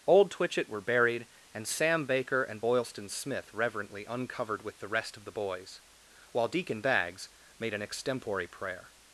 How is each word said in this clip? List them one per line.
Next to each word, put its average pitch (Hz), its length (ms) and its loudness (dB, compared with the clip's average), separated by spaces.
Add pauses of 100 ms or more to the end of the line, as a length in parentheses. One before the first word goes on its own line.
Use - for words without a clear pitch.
Old 185 240 10
Twitchett - 360 0
were 107 140 -6
buried, 117 460 2 (260)
and 110 140 -8
Sam 160 400 2
Baker 131 340 2
and 107 200 -6
Boylston 117 500 0
Smith - 420 -6
reverently 104 540 -4
uncovered 113 560 -4
with 107 180 -8
the 104 80 -10
rest 110 300 -4
of 104 80 -18
the 104 60 -12
boys, 95 500 -6 (500)
while 117 160 2
Deacon 127 320 -2
Baggs 95 480 0 (300)
made 113 160 -4
an 104 80 -4
extempore 104 680 -4
prayer. - 460 -10 (200)